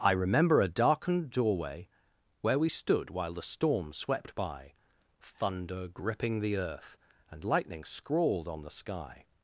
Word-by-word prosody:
I -, -, +7 dB
remember 100 Hz, -, +6 dB
a -, -, +4 dB
darkened 155 Hz, -, +3 dB
doorway 90 Hz, -, 0 dB, 0.5 s
Where -, -, +3 dB
we 160 Hz, +3 st, +3 dB
stood 165 Hz, -, +1 dB
while 85 Hz, -, -4 dB
the 85 Hz, -, -7 dB
storm 115 Hz, -, 0 dB
swept 80 Hz, -, -3 dB
by, 70 Hz, -1 st, -6 dB, 0.4 s
Thunder 90 Hz, -1 st, -5 dB
gripping 110 Hz, +4 st, -2 dB
the 105 Hz, -1 st, 0 dB
earth 95 Hz, -2 st, -5 dB, 0.3 s
And -, -, -15 dB
lightning 80 Hz, -1 st, 0 dB
scrawled 145 Hz, -, 0 dB
on 80 Hz, -2 st, -7 dB
the 75 Hz, -, -12 dB
sky. -, -, -8 dB
95 Hz, 145 wpm, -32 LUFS, 85-130 Hz, 0.5 s, I